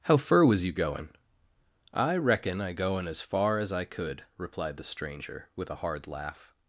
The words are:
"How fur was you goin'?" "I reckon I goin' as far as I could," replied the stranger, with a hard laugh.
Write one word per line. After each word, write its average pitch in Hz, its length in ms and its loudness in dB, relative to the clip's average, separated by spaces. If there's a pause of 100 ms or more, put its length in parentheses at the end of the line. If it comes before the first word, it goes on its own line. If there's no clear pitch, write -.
"How 156 140 6
fur 170 280 6
was 104 180 6
you 90 80 0
goin'?" 78 380 -2 (840)
"I 156 240 0
reckon 107 440 2
I 92 120 -4
goin' 92 340 -2
as 80 140 -6
far 107 380 0
as 101 120 -2
I 90 140 -2
could," 73 380 -8 (140)
replied 80 400 -6
the 78 60 -12
stranger, - 720 -8
with 92 140 -6
a 76 60 -6
hard 76 340 -6
laugh. 73 460 -10 (160)